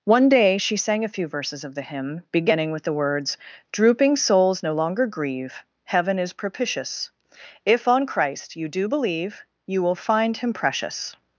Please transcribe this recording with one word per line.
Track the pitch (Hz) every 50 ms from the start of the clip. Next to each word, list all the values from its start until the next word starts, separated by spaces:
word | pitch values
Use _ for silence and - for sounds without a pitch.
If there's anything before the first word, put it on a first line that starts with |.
| _
One | 202 220 247 262 277
day | 269 247 214 190 190
she | 196 - - 220
sang | 196 - 220 214 214 226
a | 208 -
few | - 175
verses | 147 151 147 139 - 147 139 151
of | 139 135
the | 139 131
hymn | - 151 135 135 139 151 175 - _
beginning | - 170 165 170 160 160 156 156
with | 156 156
the | _ 170 151
words | 147 143 143 143 143 139 135 - _ - - - - _ _
"Drooping | - 202 214 233 240 233 277 277 294
souls | 269 - - 208 185 185 185 190 185 -
no | 160 156
longer | 151 156 165 185 220 254
grieve, | 226 196 165 147 139 131 127 127 131 - - _ _ _ _ _
Heaven | - - 180 170 190 190
is | 185 180 175 -
propitious; | - - 196 - - 254 - - 143 127 - - - - - _ _ _ _ _ - - - - - _
If | 202 226 233 -
on | 247 247 262 277
Christ | 262 - 190 151 139 139 - - - -
you | 165 160
do | 156 151 185 190
believe, | 214 269 302 262 196 165 160 170 208 208 - - _ _ _ _
You | - 190 190
will | 180 175 180
find | - - - 214 220 226 226 220
Him | - - 240 220
precious." | - - 139 131 - - - - - - - - _ _ _ _